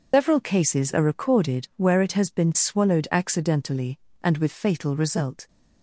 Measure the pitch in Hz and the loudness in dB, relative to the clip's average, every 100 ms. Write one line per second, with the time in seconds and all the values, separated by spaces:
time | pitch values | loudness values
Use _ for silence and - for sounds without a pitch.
0 | _ 269 277 302 - 190 156 139 139 - | _ 2 4 0 2 0 2 0 0 0
1 | 151 - - 247 156 127 - - 185 180 | 0 -2 0 2 2 -4 -6 -2 2 2
2 | 190 202 190 - 165 - - 208 202 165 | 2 0 -2 0 0 0 -2 0 2 2
3 | 151 180 180 - 160 151 - 135 127 139 | 0 -2 -2 -4 0 -2 -2 -6 -6 -10
4 | - - 175 151 165 - 214 165 147 139 | -18 -4 -2 0 -2 -2 -4 -2 -2 -2
5 | 156 170 135 - - _ _ _ | -2 -2 -4 -8 -20 _ _ _